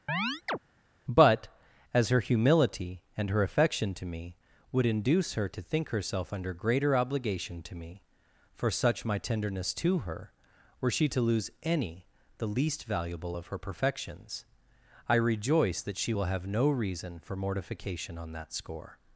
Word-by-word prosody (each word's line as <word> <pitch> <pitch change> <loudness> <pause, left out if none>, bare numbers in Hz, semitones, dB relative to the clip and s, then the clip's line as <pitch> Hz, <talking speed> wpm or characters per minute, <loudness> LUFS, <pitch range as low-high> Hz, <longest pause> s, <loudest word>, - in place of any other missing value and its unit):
But, - - +8 0.5
as 120 -1 +4
her 125 0 +6
humility, 115 - +3
and 105 -2 -2
her 105 +1 +3
affection 110 - +2
to 90 - -9
me, 85 0 -9 0.4
would 130 -1 +3
induce 125 - +2
her 105 -3 -1
to - - -10
think 155 -1 -2
herself 95 -2 -3
under 95 -2 -4
greater 130 +9 +2
obligation 120 -10 -1
to 85 +2 -11
me, 85 +3 -12 0.5
for - - 0
such 120 -1 +1
my 105 -2 0
tenderness 100 -5 -2
to 175 +1 +2
her, 80 - -9 0.5
were 125 -1 +2
she 155 - +3
to 130 - 0
lose 115 -3 +1
any 115 - -2 0.3
the 110 - -3
least 140 +8 -1
valuable 85 -4 -4
of 85 0 -9
her - - -6
perfections, - - -4 0.6
I 120 - +5
rejoice 115 - +3
that 100 -2 -7
she 115 - 0
will 100 -3 0
have 95 0 -3
no 115 +9 +2
reason 90 - -3
for 95 - -8
mortification 95 -2 -5
on 80 -1 -9
that 80 -1 -10
score. - - -8
105 Hz, 155 wpm, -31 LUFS, 90-125 Hz, 0.6 s, But